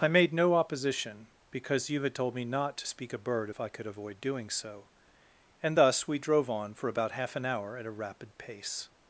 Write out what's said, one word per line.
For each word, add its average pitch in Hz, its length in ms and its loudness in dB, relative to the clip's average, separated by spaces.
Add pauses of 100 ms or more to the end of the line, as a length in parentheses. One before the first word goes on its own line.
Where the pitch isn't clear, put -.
I 156 40 4
made 170 260 6
no 170 220 6
opposition, 131 720 0 (240)
because 135 400 -2
you 147 100 0
had 135 140 -2
told 127 180 0
me 123 100 -4
not 135 360 -2
to - 80 -10
speak - 260 -8
a 120 60 -6
bird 110 320 -2
if 104 120 -10
I 113 80 -4
could 107 200 -10
avoid 104 320 -10
doing 131 280 -4
so; 104 420 -10 (720)
and 160 160 0
thus 135 320 8
we 151 120 -2
drove 147 320 2
on 104 240 -4
for 123 160 -4
about 110 220 -2
half 127 220 -6
an 127 120 -4
hour 117 320 -4
at 113 80 -10
a 113 40 -6
rapid 104 460 -10
pace." - 540 -12 (200)